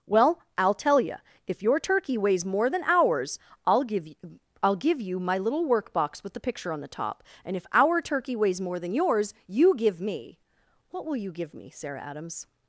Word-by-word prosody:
"Well, 240 - +5 0.2
I'll 190 +1 +4
tell 285 +6 +4
you. - - -2 0.3
If 185 - -6
your 230 +9 +3
turkey 375 -9 0
weighs 195 -3 +2
more 200 +6 +1
than 365 +4 -2
ours 355 +10 +3 0.3
I'll - - +5
give 205 - -4
you 155 - -18 0.5
I'll 195 - +4
give 295 - 0
you 185 -3 -5
my 185 +1 0
little 230 - -1
work 235 -7 +1
box 145 - -2
with 200 - -11
the - - -9
picture 235 -9 -5
on 155 -2 -6
the - - -11
top, - - -7 0.2
and 185 - -6
if 180 - -7
our 340 +4 +6
turkey 270 -5 -3
weighs 195 -4 +1
more 180 -1 -4
than 175 +2 -6
yours 220 - +1
you 320 - +6
give 215 -7 0
me 205 +2 -7 0.5
What 365 -2 -8
will 305 -3 -3
you 200 -6 -6
give 170 -2 -8
me, - - -16
Sarah 140 -3 -10
Adams?" 150 +3 -10
210 Hz, 215 wpm, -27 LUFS, 185-285 Hz, 0.5 s, our